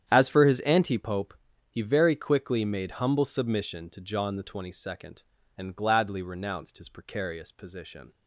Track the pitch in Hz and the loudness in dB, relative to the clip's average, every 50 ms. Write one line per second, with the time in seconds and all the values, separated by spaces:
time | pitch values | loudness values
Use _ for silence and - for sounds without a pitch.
0 | _ _ 107 131 135 - - 147 147 143 131 - - 143 156 185 180 - 131 104 | _ _ 6 6 6 6 6 6 6 6 6 4 2 4 4 4 4 2 -2 -2
1 | - 113 104 101 98 _ - _ _ _ _ _ _ _ _ 117 107 104 135 147 | -2 -2 -2 -2 -4 _ -12 _ _ _ _ _ _ _ _ -4 0 2 4 4
2 | 165 170 151 151 - - 147 139 _ - 127 113 107 104 104 98 95 92 104 - | 6 4 4 0 0 0 0 0 _ 0 0 0 0 0 0 -2 -4 -6 -6 -2
3 | 127 131 143 143 139 - - - 123 117 110 104 95 - - 85 82 85 - 101 | -2 0 2 0 0 0 0 -2 0 0 0 -2 -2 -4 -10 -10 -12 -12 -14 -16
4 | 92 98 107 104 101 101 98 98 95 - - 101 92 90 90 - - 95 92 - | -10 -6 -4 -2 -2 -2 -4 -6 -8 -8 -8 -8 -8 -8 -12 -10 -10 -10 -10 -10
5 | - 82 87 - _ _ _ _ _ _ _ - 95 95 90 - 104 110 110 113 | -12 -18 -18 -20 _ _ _ _ _ _ _ -10 -10 -10 -6 -2 2 4 4 4
6 | 110 98 98 95 90 90 90 90 98 101 95 82 78 - - - 90 - _ - | 2 0 -6 -8 -8 -8 -8 -8 -6 -6 -6 -8 -10 -14 -18 -18 -20 -18 _ -18
7 | _ - - 107 98 90 82 82 80 - _ _ 107 87 92 92 78 - - 73 | _ -10 -8 -6 -6 -6 -8 -10 -14 -16 _ _ -18 -14 -14 -14 -14 -14 -16 -18
8 | 65 - _ _ _ | -18 -20 _ _ _